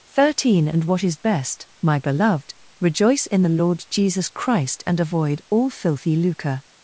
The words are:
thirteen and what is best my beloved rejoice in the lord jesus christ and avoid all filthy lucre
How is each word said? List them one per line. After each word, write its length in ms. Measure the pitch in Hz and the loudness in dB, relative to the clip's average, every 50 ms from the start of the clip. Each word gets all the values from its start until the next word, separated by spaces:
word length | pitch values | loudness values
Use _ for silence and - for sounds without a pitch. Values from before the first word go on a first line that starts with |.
| _ | _
thirteen 600 | _ - 269 277 302 294 - - 254 208 175 151 | _ 2 2 2 2 2 0 2 2 4 4 2
and 160 | 151 156 165 160 | 2 0 0 0
what 180 | 160 185 180 196 | 0 0 0 0
is 140 | 180 160 | -2 -2
best 500 | - - 220 202 147 131 - - - - _ _ _ | -2 -2 -2 -2 -2 -2 -6 -8 -10 -14 _ _ _
my 180 | - 160 147 143 | 0 0 0 0
beloved 560 | - 147 135 147 208 226 180 143 - - - - - - - _ | 0 -2 0 2 2 2 0 -2 -4 -12 -20 -20 -20 -20 -8 _
rejoice 480 | 180 175 151 - 202 233 269 277 - | -2 -2 0 2 2 2 2 0 -2
in 160 | - 208 190 | -2 0 2
the 80 | 180 165 | 2 2
lord 360 | 165 165 170 175 180 170 - _ | 2 2 2 0 0 -2 -6 _
jesus 400 | - 202 196 196 175 190 175 - | -2 0 0 0 0 -2 -6 -6
christ 520 | _ - - - 240 185 135 131 - - - | _ -6 -2 0 0 0 0 -2 -6 -8 -4
and 120 | - 180 165 | -2 0 0
avoid 420 | 175 156 175 165 156 147 147 147 - _ | 0 -2 0 0 0 0 -2 -4 -4 _
all 200 | 208 220 254 269 | 0 0 0 0
filthy 460 | - - - 175 147 131 - 170 156 | -4 -2 -2 -2 -2 0 -2 0 0
lucre 480 | 165 170 180 160 - - 147 131 135 _ _ _ _ | 2 0 0 -2 -2 -4 -6 -6 -6 _ _ _ _